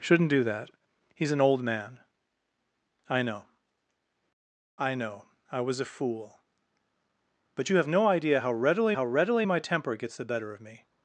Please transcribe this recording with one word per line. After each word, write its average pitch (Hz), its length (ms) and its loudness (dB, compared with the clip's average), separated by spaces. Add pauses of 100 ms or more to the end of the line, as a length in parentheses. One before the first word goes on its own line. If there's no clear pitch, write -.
"Shouldn't 170 280 4
do 139 140 4
that. 107 260 -4 (460)
He's 151 160 -2
an 147 80 0
old 135 240 4
man." 113 360 -6 (1080)
"I 127 140 0
know 107 240 -6 (1400)
I 135 140 -2
know. 107 300 -8 (260)
I 131 100 -4
was 127 180 -4
a 131 60 -4
fool. 113 540 -8 (1160)
But 135 140 -6
you 190 60 2
have 160 120 4
no 190 200 2
idea 156 320 2
how 123 120 0
readily 170 440 2
how 131 120 -2
readily 180 420 2
my 180 160 0
temper 151 340 -4
gets 117 220 -10
the 123 80 -10
better 110 280 -6
of 104 80 -16
me. 110 260 -20 (180)